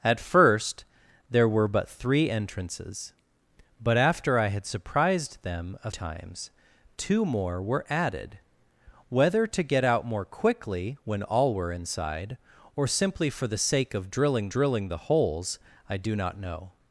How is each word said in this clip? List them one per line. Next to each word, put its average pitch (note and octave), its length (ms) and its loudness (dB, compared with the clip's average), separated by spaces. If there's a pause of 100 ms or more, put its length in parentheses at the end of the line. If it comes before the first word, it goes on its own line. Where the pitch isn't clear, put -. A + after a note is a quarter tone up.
At A#2 160 4
first - 640 4 (440)
there A#2+ 180 6
were G#2+ 200 4
but G2+ 220 0
three C#3+ 400 0
entrances; G2+ 840 -6 (680)
but A#2 180 2
after C3+ 400 4
I A2 100 4
had G2+ 180 -2
surprised D#3 760 -2
them F2 400 -6
a A2 80 -6
times, F2 640 -10 (460)
two G#3+ 280 0
more F#2+ 380 -2
were A#2+ 260 -2
added; B2+ 500 -4 (680)
whether F3 380 4
to F#3+ 160 -2
get C3+ 220 2
out A#2+ 200 2
more G#2+ 200 -2
quickly A2+ 800 -2
when G#2 180 -2
all A#2+ 320 2
were F2 180 -2
inside, F2 640 -6 (400)
or C#3+ 100 0
simply F3+ 440 0
for - 160 -4
the G#2 120 -2
sake - 360 0
of F#2+ 160 -4
drilling B2+ 400 0
drilling A#2+ 420 0
the E2+ 80 -4
holes, F#2 640 -2 (300)
I G2+ 80 -4
do G#2+ 200 -2
not F#2 220 -4
know. F2+ 340 -10 (180)